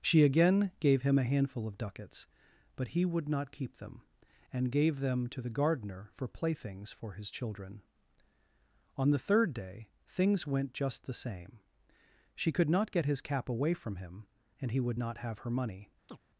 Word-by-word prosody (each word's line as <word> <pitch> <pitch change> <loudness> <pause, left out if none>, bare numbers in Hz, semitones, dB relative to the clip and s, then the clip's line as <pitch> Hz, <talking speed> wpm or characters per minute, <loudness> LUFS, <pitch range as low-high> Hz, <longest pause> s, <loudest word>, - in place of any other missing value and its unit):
She 160 -3 +7
again 180 +7 +6
gave 135 -4 +5
him 140 +1 +5
a 130 - +2
handful 135 -3 +1
of 100 -2 -8
ducats, 105 -2 -8 0.5
but 130 -3 -3
he 175 +2 +2
would 170 -4 -1
not 145 -2 -1
keep 135 -4 -8
them, - - -13 0.5
and 125 -1 0
gave 145 +1 +3
them 125 -2 0
to 130 - -7
the 125 - -5
gardener 110 - -1
for 130 - -5
playthings 110 - -5
for 110 -3 -10
his 100 +2 -8
children. 105 -3 -8 1.1
On 135 +1 +4
the 145 - +4
third 200 - +3
day 105 -1 -10 0.2
things 190 -1 +2
went 135 -2 -1
just 135 -4 -3
the 130 - -5
same; 105 -3 -7 0.7
she 165 - +1
could 175 -2 +3
not 190 +7 +3
get 170 -6 +1
his 145 -3 +1
cap 140 -3 -3
away 135 +7 +1
from 115 - -5
him, 95 +3 -12 0.3
and 130 -4 -3
he 130 +4 +1
would 120 -1 -1
not 120 -1 -3
have 115 -3 -6
her 120 - -6
money. 110 -5 -4
130 Hz, 185 wpm, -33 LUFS, 115-150 Hz, 1.1 s, She